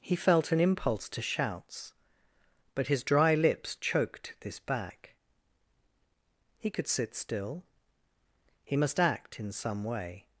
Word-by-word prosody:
He 180 - 0
felt 170 -2 +4
an 165 - +4
impulse 170 - +2
to - - -6
shouts, - - -4 0.8
but 135 -1 -1
his 140 -3 +1
dry 155 +3 +6
lips 160 +1 +2
choked 460 -1 -2
this - - -9
back. - - -6 1.4
He 215 - -3
could 175 -6 -5
sit 120 -4 0
still. 115 - -5 1.0
He 140 - -3
must 145 +2 +1
act 170 -8 +1
in 105 -2 -6
some 105 -1 -5
way. 105 -5 -6
145 Hz, 135 wpm, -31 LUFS, 115-170 Hz, 1.4 s, dry